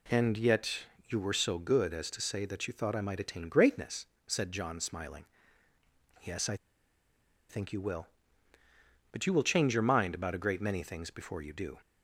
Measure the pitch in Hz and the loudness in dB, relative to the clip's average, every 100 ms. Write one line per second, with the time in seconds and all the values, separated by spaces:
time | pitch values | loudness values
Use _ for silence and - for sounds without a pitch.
0 | - 120 117 107 117 110 - - - _ | 2 4 4 4 4 4 2 -6 -10 _
1 | _ 113 95 101 - 87 87 131 90 82 | _ -2 0 0 0 -2 2 2 2 -2
2 | 78 - - 98 98 95 - - 110 107 | -8 -6 -4 -4 -6 -6 -8 -4 -2 -2
3 | 101 95 - 87 82 139 254 - 69 - | -4 -4 -6 -8 2 6 6 4 -8 -10
4 | - _ - - 92 92 82 85 - 85 | -12 _ -6 -4 -4 -4 -6 -6 -6 -6
5 | 76 73 - _ _ _ _ _ _ _ | -10 -12 -18 _ _ _ _ _ _ _
6 | _ _ - 87 - 104 _ _ _ _ | _ _ -8 -4 -2 -4 _ _ _ _
7 | _ _ _ _ _ 110 98 104 98 85 | _ _ _ _ _ -6 -4 -4 -2 -4
8 | - _ _ _ _ _ _ _ _ _ | -8 _ _ _ _ _ _ _ _ _
9 | _ 113 - 175 123 180 139 113 113 135 | _ -4 2 4 4 4 4 4 4 4
10 | 92 87 92 90 104 90 104 95 78 82 | 2 -2 -2 0 0 0 -2 -2 -6 -8
11 | 82 - - 87 73 76 85 65 _ _ | -10 -12 -8 -8 -8 -8 -8 -8 _ _